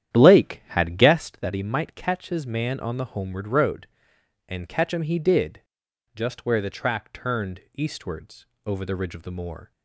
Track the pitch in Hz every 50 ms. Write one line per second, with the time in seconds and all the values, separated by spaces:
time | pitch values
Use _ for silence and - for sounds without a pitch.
0 | _ _ - 117 123 170 202 165 - _ - - _ _ - 90 85 82 87 92
1 | 120 143 170 156 - - - _ - 95 98 98 98 104 117 143 165 - _ -
2 | - 185 185 - - - 180 165 143 123 113 113 117 123 135 - - 117 120 127
3 | 131 - - 104 95 95 92 92 101 107 117 147 143 101 69 - - _ _ _
4 | _ _ _ _ _ _ _ _ _ _ 92 92 92 - - - 170 - - 170
5 | 160 151 170 170 151 185 185 139 87 78 - - _ _ _ _ _ _ _ _
6 | _ _ _ 101 110 123 - - _ 123 117 107 98 98 - - - 127 117 107
7 | _ _ - - - 127 123 113 101 95 90 - _ _ _ - 151 151 - -
8 | - 92 82 80 - _ - - _ _ _ _ _ 107 101 95 95 90 98 90
9 | 95 87 - 85 - 90 90 87 87 87 80 80 - _ _ _